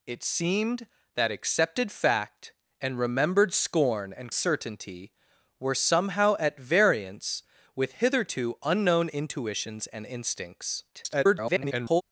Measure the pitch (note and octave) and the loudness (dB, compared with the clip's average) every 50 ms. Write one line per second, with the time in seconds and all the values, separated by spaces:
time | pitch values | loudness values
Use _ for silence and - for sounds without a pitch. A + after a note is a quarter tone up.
0 | _ - A#2+ A#2+ - - - - E3+ E3+ F#3 G#3 G#3+ A3+ B3 A#3+ A#3+ _ _ _ | _ -10 -10 -6 -4 -4 -2 0 0 0 0 0 0 0 -2 -4 -6 _ _ _
1 | _ _ _ B2 A#2 A2 G#2+ - - - - - E3 - _ B3+ B3 G3+ - - | _ _ _ 0 0 0 0 -4 -4 -2 2 2 0 2 _ -2 -2 -2 -2 0
2 | - C#3 A#2 G#2+ G#2 - _ _ - - _ _ _ _ _ _ - C3+ C3 A#2+ | 2 2 2 2 -2 -4 _ _ -20 -20 _ _ _ _ _ _ -6 -4 0 0
3 | B2 A#2+ A#2+ C3 C#3+ E3+ F#3 G3 G#3 F#3 - - - - - E3 D3 B2+ A2+ G#2 | 0 0 2 0 0 2 4 4 4 4 2 0 0 2 2 2 2 4 2 -2
4 | G2 F#2+ G2 - B2+ A#2 - - - F3+ D#3 - - A#2+ G#2+ G#2 - G2+ F#2 F2 | -4 -8 -10 -12 -8 -4 -2 0 2 0 0 0 -2 -8 -10 -8 -10 -12 -12 -12
5 | F#2 - _ _ _ _ _ _ _ _ _ _ B2+ C3+ C3 - - - E3+ E3+ | -14 -16 _ _ _ _ _ _ _ _ _ _ -2 0 0 2 2 4 4 2
6 | F#3+ G3+ E3+ G3 G3+ G#3 G3+ - D#3+ D3+ - - B2+ B2 D#3+ G3 G#3+ G3 D3 A2 | 2 0 0 2 2 2 2 2 0 -2 -2 -4 -2 2 4 6 6 6 4 2
7 | G2 F#2 G2 - - - - - _ _ _ _ _ _ _ B2+ C3 B2+ - - | -2 -8 -12 -8 -6 -6 -6 -6 _ _ _ _ _ _ _ -2 -2 -2 0 0
8 | A3+ C4 C4 B3+ G3+ - - C3+ B2 A#2 A#2 _ - C#3+ F3 G#3+ G#3 F3+ E3+ E3+ | 0 2 2 0 -2 -2 -4 -2 -2 -4 -4 _ -2 0 0 2 4 4 4 4
9 | E3+ D#3+ D3 C#3+ D3+ D3 - C#3+ A#2+ G#2+ G#2 - - A#2+ G#2+ A2 - - - A2 | 2 0 -2 -6 -6 -4 -6 -6 -4 -4 -4 -4 -6 -8 -8 -10 -10 -10 -10 -12
10 | G#2+ G#2+ B2+ A#2+ A#2 - - - F#2 E2+ - _ - - - - - _ _ - | -10 -10 -10 -6 -6 -6 -6 -6 -8 -12 -12 _ -8 -6 -6 -8 -10 _ _ -14
11 | - - - C#3+ C3+ G3 G3 D#3 A2+ A2+ E3+ F3+ C#3+ C#3+ B2+ B2 B2 A#2 D#3+ E3+ | -12 -2 0 4 4 4 4 2 0 0 0 0 0 -2 -2 -2 0 2 2 2
12 | - _ | 2 _